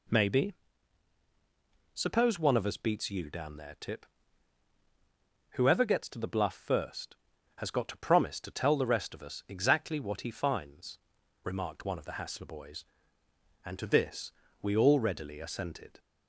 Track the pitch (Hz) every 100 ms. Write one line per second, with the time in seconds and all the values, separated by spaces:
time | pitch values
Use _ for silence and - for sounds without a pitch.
0 | - 113 104 117 202 - _ _ _ _
1 | _ _ _ _ _ _ _ _ _ -
2 | - - 240 170 156 120 98 - 113 107
3 | - 98 76 87 76 73 73 73 - 110
4 | - _ _ _ _ _ _ _ _ _
5 | _ _ _ _ _ - 127 185 240 202
6 | - 120 101 110 101 - - 123 82 -
7 | - - _ _ _ - - 123 113 -
8 | - 170 90 - - - 135 147 123 113
9 | - - 73 - - 95 98 151 - 151
10 | 104 101 120 - 143 113 71 73 - -
11 | _ _ _ _ 92 95 87 76 98 87
12 | 76 - 87 - - 78 71 76 - _
13 | _ _ _ _ _ _ 95 92 107 120
14 | 87 - - _ _ _ 101 101 131 147
15 | 110 87 76 73 80 - 90 82 - -
16 | _ _